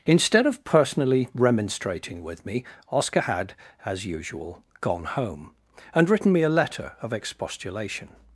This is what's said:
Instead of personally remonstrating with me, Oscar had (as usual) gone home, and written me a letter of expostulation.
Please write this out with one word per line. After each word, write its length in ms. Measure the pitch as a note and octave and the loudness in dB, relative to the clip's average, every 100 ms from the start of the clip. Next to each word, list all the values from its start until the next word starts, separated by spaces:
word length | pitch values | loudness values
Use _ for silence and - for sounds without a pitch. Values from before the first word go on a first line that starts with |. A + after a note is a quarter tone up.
Instead 420 | - E3 - A3 C#4+ | 6 4 6 4 4
of 160 | - | -2
personally 640 | - D#3+ C3+ - C3 C3 B2 | 2 4 4 0 2 2 0
remonstrating 880 | - B2 A2+ G2+ - G2+ F2 - F2 | 2 4 4 0 -4 -6 -6 -8 -12
with 200 | E2+ E2+ | -10 -10
me, 200 | - A#2 - - _ | -6 -8 -8 -20 _
Oscar 320 | C3+ - - | -2 0 -2
had 320 | - F2+ F#2+ - - _ | 0 -2 -4 -10 -20 _
(as 180 | A2 F#2+ | -8 -6
usual) 600 | G2 D#2+ - D#2 D#2+ - _ _ | -6 -8 -8 -10 -12 -14 _ _
gone 240 | A2 F2 | -4 -4
home, 480 | E2 - A#2 D2+ D2+ _ _ - - | -4 -4 -4 -8 -16 _ _ -20 -2
and 160 | E3 E3+ | 2 4
written 220 | G#3+ G3+ | 4 4
me 100 | F3 | 4
a 80 | D#3 | 4
letter 440 | D#3+ C#3 - - - | 2 0 -4 -12 -12
of 100 | A#2 | -8
expostulation. 960 | A2+ - - F2 - G2 G2 G#2 - E2 - _ | -6 -8 -8 -10 -8 -10 -8 -8 -8 -12 -20 _